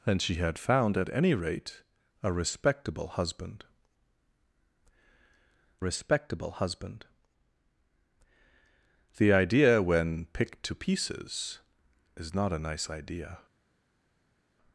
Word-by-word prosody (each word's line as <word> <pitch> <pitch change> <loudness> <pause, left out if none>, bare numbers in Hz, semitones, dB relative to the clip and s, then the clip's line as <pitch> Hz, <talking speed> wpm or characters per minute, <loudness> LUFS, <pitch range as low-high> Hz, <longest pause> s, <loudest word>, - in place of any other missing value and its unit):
And 95 -5 +2
she 90 - +1
had 80 -2 -1
found 115 -5 +3
at 95 - -1
any 180 0 +4
rate 85 - -5 0.4
a - - +1
respectable 140 - -1
husband - - -6 2.1
respectable 150 - -2
husband. 95 -2 -6 2.1
The 105 -1 +7
idea 110 +4 +7
when 85 -2 +1
picked 85 - -5
to - - -3
pieces 190 0 -3 0.6
is 80 +1 -11
not 100 -1 0
a 80 - -2
nice 80 0 -5
idea. 75 -2 -10
95 Hz, 95 wpm, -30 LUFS, 85-120 Hz, 2.1 s, The